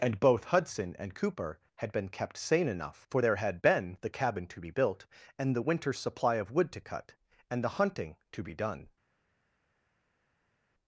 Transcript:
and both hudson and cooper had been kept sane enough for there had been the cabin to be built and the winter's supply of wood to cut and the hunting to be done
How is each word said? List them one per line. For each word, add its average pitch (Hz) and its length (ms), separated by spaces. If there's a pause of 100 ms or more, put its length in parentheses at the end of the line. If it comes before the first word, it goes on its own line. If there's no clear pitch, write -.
and 113 160
both 123 260
hudson 107 520
and 98 160
cooper 98 460 (180)
had 107 140
been 101 180
kept - 260
sane 165 320
enough 85 440
for 127 100
there 113 180
had 92 260
been 117 400
the 107 80
cabin 101 380
to - 120
be 85 100
built 104 360 (320)
and 135 180
the 117 60
winter's 147 360
supply 120 360
of 104 160
wood 151 220
to - 80
cut - 340 (360)
and 120 140
the 117 40 (120)
hunting 120 380 (140)
to 110 100
be 82 100
done 82 380 (2000)